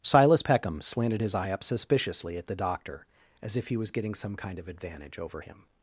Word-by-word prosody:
Silas 145 Hz, +2 st, +8 dB
Peckham 100 Hz, -, 0 dB
slanted 115 Hz, +1 st, +1 dB
his 110 Hz, -2 st, -2 dB
eye 95 Hz, 0 st, -3 dB
up 95 Hz, -, -5 dB
suspiciously 120 Hz, -9 st, +1 dB
at 85 Hz, -, -11 dB
the 95 Hz, -, -6 dB
Doctor, 90 Hz, -3 st, -6 dB, 0.3 s
as 110 Hz, +3 st, -3 dB
if 120 Hz, -, -4 dB
he 120 Hz, -, -3 dB
was 110 Hz, -1 st, -5 dB
getting 110 Hz, -3 st, -5 dB
some 100 Hz, +1 st, -3 dB
kind 95 Hz, -2 st, -11 dB
of 90 Hz, -, -14 dB
advantage 85 Hz, -5 st, -14 dB
over -, -, -10 dB
him. -, -, -18 dB
100 Hz, 215 wpm, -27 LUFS, 90-115 Hz, 0.3 s, Silas